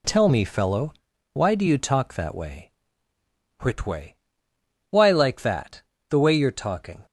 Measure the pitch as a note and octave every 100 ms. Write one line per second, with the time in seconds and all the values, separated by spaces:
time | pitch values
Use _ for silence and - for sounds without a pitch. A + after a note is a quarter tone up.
0 | - G#3+ G#3 B2 G2 - F#2+ G2+ D3+ -
1 | _ _ _ - F3 G#3+ F#3+ C#3+ - C3+
2 | B2+ - D#2+ - D#2 D2 - _ _ _
3 | _ _ _ _ _ _ C3 - G#2 D#2+
4 | D2 _ _ _ _ _ _ _ _ G3+
5 | G#3 E3+ C#3 - A#2+ E2+ - - _ _
6 | _ D3 D#3 D#3 C#3 - G#2+ F2+ - E2+
7 | -